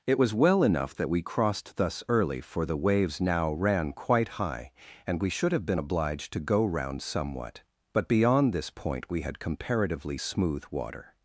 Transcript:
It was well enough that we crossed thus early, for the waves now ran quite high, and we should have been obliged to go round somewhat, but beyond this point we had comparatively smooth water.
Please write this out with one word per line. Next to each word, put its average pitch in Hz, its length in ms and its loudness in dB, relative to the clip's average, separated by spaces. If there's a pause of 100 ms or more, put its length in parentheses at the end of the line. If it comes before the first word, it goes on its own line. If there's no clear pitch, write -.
It 131 120 4
was 123 140 4
well 170 300 4
enough 76 320 2
that 78 160 -2
we 85 120 2
crossed - 540 -2
thus 87 320 -2
early, 85 320 2
for 82 240 -4
the 78 120 -2
waves 95 440 2
now 85 320 2
ran 85 400 0
quite - 480 0
high, 64 320 -6 (340)
and 87 140 -2
we 95 80 0
should 170 240 0
have 104 140 -2
been 90 120 0
obliged 76 560 -2
to - 80 -4
go 104 240 2
round 69 380 -2
somewhat, 67 600 -6 (300)
but 107 140 2
beyond 120 460 4
this 82 180 -4
point - 400 -6
we 85 120 -2
had 71 180 -8
comparatively 82 760 -2
smooth 78 560 -2
water. 62 440 -8 (100)